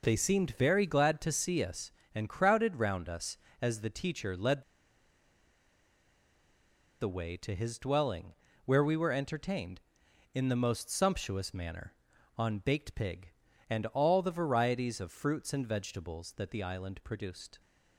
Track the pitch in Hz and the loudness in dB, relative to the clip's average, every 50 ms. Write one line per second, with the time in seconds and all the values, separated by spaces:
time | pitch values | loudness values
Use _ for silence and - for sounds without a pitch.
0 | - 123 110 104 - - 196 196 185 131 117 - 127 143 185 202 208 160 151 143 | 4 4 2 4 2 2 2 2 2 0 2 2 4 4 6 4 2 4 4 4
1 | 143 151 156 151 - 165 143 - - - 180 156 101 87 90 - - - _ _ | 4 4 4 0 -2 -2 -2 0 0 0 0 0 0 -2 -4 -10 -12 -12 _ _
2 | _ _ _ 107 110 104 - - 185 196 220 220 226 226 180 120 110 101 98 92 | _ _ _ -4 -4 -4 0 4 6 6 6 6 4 0 0 0 0 0 0 -2
3 | 82 85 85 87 - - - _ _ - - _ 127 120 113 107 107 110 - - | -4 -6 -8 -6 -6 -8 -10 _ _ -20 -8 _ -2 -2 -2 -2 -6 -6 -6 -4
4 | - 180 165 - - 101 92 90 101 127 143 139 127 _ _ _ _ _ _ _ | -4 -4 -4 -4 -4 -6 -4 0 2 0 0 0 -2 _ _ _ _ _ _ _
5 | _ _ _ _ _ _ _ _ _ _ _ _ _ _ _ _ _ _ _ _ | _ _ _ _ _ _ _ _ _ _ _ _ _ _ _ _ _ _ _ _
6 | _ _ _ _ _ _ _ _ _ _ _ _ _ _ _ _ _ _ _ _ | _ _ _ _ _ _ _ _ _ _ _ _ _ _ _ _ _ _ _ _
7 | 120 101 90 92 85 82 87 - - - 101 87 117 117 117 - - 131 139 151 | -4 -4 -2 -4 -4 -4 -6 -6 -6 -6 -4 -2 -2 -4 -4 -6 -2 0 2 2
8 | 151 127 95 82 85 92 - _ _ _ _ _ _ - 131 139 147 151 160 160 | 2 2 -2 -4 -8 -12 -18 _ _ _ _ _ _ 4 6 6 6 4 2 2
9 | 165 160 127 139 139 - 160 151 - - 196 165 92 90 92 - _ _ _ _ | 2 0 0 0 -2 -4 -6 -6 -4 -4 -4 -4 -4 -8 -10 -14 _ _ _ _
10 | _ _ _ _ _ _ _ 131 131 131 123 123 123 120 117 - - - - - | _ _ _ _ _ _ _ 0 2 2 4 4 4 2 2 0 -4 -6 0 2
11 | 190 196 185 - - - 98 95 95 - - 95 87 82 85 85 - - _ _ | 2 2 2 0 -4 -4 -4 -4 -4 -4 -6 -6 -6 -6 -6 -8 -12 -14 _ _
12 | _ _ _ _ _ _ _ - 113 113 107 101 - 131 143 151 - - - - | _ _ _ _ _ _ _ -2 -2 0 -2 -2 0 0 0 0 -2 -10 -6 -4
13 | 110 95 85 92 95 - _ _ _ _ _ _ _ _ 110 110 110 110 - 135 | -4 -4 -4 -8 -14 -20 _ _ _ _ _ _ _ _ -2 -2 -2 -2 0 2
14 | 143 160 180 190 175 185 165 170 170 147 127 117 117 123 123 123 123 120 113 - | 4 6 4 4 2 0 -2 -2 0 2 4 4 4 4 2 0 -2 -4 -4 -4
15 | 95 87 - - - 143 151 151 - - - 139 127 107 110 104 95 - - 101 | -8 -8 -8 -2 0 0 0 0 -4 -4 -4 -4 -2 0 -2 -2 -2 -4 -8 -8
16 | 82 85 80 82 85 - - - 101 - - 107 95 90 92 92 92 95 95 - | -8 -6 -8 -8 -10 -12 -8 -8 -8 -6 -4 -4 -4 -4 -4 -4 -6 -8 -8 -10
17 | _ - 110 104 104 95 87 - - - - - _ _ _ _ _ _ _ | _ -8 -8 -6 -6 -8 -8 -10 -16 -18 -18 -20 _ _ _ _ _ _ _